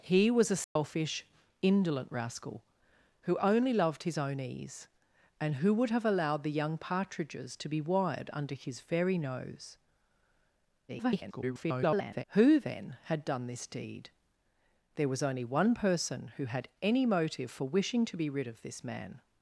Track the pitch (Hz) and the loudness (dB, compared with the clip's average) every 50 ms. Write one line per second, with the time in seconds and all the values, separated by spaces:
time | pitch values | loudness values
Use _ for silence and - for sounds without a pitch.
0 | - - 180 190 208 226 240 240 214 - 202 - - _ _ 151 147 - - 165 | 0 4 6 6 6 6 6 6 4 4 2 -2 -2 _ _ 0 0 0 -2 -2
1 | 156 147 - - - _ _ _ _ _ _ _ - 190 196 202 190 170 147 131 | -2 -2 -4 -6 -8 _ _ _ _ _ _ _ 4 4 6 6 4 2 0 -2
2 | 127 - - 123 120 117 - - - 139 107 110 _ _ _ _ _ _ _ _ | -4 -4 -4 -4 -4 -4 -6 -8 -10 -10 -10 -12 _ _ _ _ _ _ _ _
3 | _ _ _ _ _ - 175 175 - 190 214 233 254 262 240 208 175 160 147 - | _ _ _ _ _ 0 0 2 4 4 4 4 4 4 4 4 4 2 2 0
4 | - 175 151 160 143 139 139 135 131 123 131 131 139 135 - - - _ _ _ | -4 -2 -2 -2 -2 -2 -4 -4 -6 -6 -8 -8 -10 -12 -12 -16 -18 _ _ _
5 | _ _ _ _ _ _ _ _ 151 151 151 127 156 202 214 214 254 226 226 240 | _ _ _ _ _ _ _ _ -2 -2 0 2 2 2 4 4 2 2 0 0
6 | 220 226 202 180 165 147 151 147 143 156 147 151 147 156 160 160 - - 185 185 | 2 2 2 2 2 0 0 0 -2 -2 -2 0 0 -2 -4 -6 -4 -4 -2 -2
7 | 190 - - - 165 139 - 139 131 127 - _ - 151 151 156 147 156 185 190 | -2 -4 -4 -8 -6 -6 -6 -10 -10 -12 -12 _ -8 -4 -4 -4 -2 0 0 0
8 | 190 170 131 - 147 - - 147 143 135 143 131 - 147 120 - - - 170 165 | 2 0 -2 -4 -8 -8 -6 -6 -6 -6 -8 -8 -8 -10 -10 -10 -6 -4 -2 0
9 | 180 185 190 175 147 135 127 123 - - - - - - - _ _ _ _ _ | 2 0 0 0 -2 -4 -4 -6 -8 -10 -12 -14 -16 -20 -20 _ _ _ _ _
10 | _ _ _ _ _ _ _ _ _ _ _ _ _ _ _ _ _ - - - | _ _ _ _ _ _ _ _ _ _ _ _ _ _ _ _ _ -14 -12 -4
11 | 220 254 226 170 - - - 131 123 127 127 - - 165 135 127 - 156 208 202 | 0 0 0 0 -2 -10 -10 -6 -6 -6 -6 -4 -4 -2 0 2 2 2 2 0
12 | - - 101 - 127 _ - 196 226 277 311 285 - 170 - - - - 131 - | -2 -4 -8 -8 -8 _ 4 6 6 6 6 4 2 -2 -8 -8 -10 -12 -14 -16
13 | - - 165 151 147 - 139 123 123 120 120 120 - - - 127 117 110 107 101 | -6 -4 -4 -4 -2 -4 -4 -2 -4 -6 -8 -10 -12 -10 -8 -8 -8 -8 -10 -14
14 | 113 - _ _ _ _ _ _ _ _ _ _ _ _ _ _ _ _ _ - | -16 -18 _ _ _ _ _ _ _ _ _ _ _ _ _ _ _ _ _ 0
15 | 151 135 131 127 147 139 131 127 123 117 131 147 185 233 240 - - 196 180 165 | 0 0 0 0 0 -2 -2 -4 -4 0 2 4 6 6 4 4 4 2 2 2
16 | - - 135 123 127 120 - - 139 117 117 127 - - _ _ - 202 233 262 | 0 -4 -6 -8 -8 -10 -6 -6 -6 -2 -2 -4 -6 -6 _ _ 0 2 2 4
17 | 262 240 202 175 160 156 - - 127 113 - - 139 135 151 196 190 - - 240 | 4 4 4 2 2 0 -2 -6 -8 -8 -4 -6 -4 0 2 0 0 2 2 0
18 | 233 - - 165 160 147 139 139 131 120 110 - - 131 120 - - 123 113 117 | 0 0 0 -4 -4 -2 -2 -4 -4 -6 -10 -12 -14 -14 -12 -10 -10 -8 -8 -8
19 | 107 92 - 131 _ _ _ _ | -10 -12 -14 -18 _ _ _ _